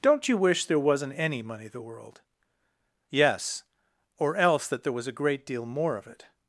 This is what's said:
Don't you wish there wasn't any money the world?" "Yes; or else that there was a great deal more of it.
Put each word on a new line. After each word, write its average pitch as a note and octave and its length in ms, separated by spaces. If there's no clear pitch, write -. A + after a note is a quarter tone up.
Don't D4 260
you B3+ 80
wish F#3 300
there D#3 140
wasn't C#3+ 360
any D3+ 280
money A2 240
the A#2+ 120
world?" A2+ 420
"Yes; C3+ 540
or D#3 200
else F3 280
that - 180
there C3+ 100
was A#2+ 140
a A#2+ 120
great C#3+ 260
deal A#2+ 200
more C3+ 320
of F#2+ 100
it. - 200